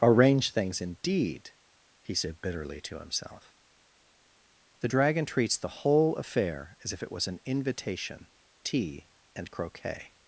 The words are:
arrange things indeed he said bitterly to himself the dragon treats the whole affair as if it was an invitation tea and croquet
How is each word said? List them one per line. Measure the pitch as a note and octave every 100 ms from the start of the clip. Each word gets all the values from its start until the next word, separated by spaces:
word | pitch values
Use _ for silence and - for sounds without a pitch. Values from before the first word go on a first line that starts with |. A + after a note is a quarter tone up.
arrange | A#2 A2+ C3 C#3 -
things | - F#2+ F2
indeed | F2+ F2 F3 F#3+ G2 - - _ _ _ _ _
he | -
said | F#2 E2+ D#2+
bitterly | F#2 E2+ D2 C#2+
to | - D2+
himself | D#2 - - - - _ _ _ _ _ _ _ _ _ _ _ _ _
the |
dragon | A#2+ C3 C#3+ D#3
treats | D3+ - A2 -
the | F2+
whole | - C#3+ D3 D#3+ -
affair | - B2+ F#2 D2 D2+ -
as | F#2
if | F#2+
it | -
was | F#2+ -
an | F2+
invitation | - C3+ C3+ A#2+ - F#2 - D2 - _ _ _
tea | - C#3+ F2 C#2 - _ _
and | A2 F2+
croquet | - E2+ - F2+ E2+ - _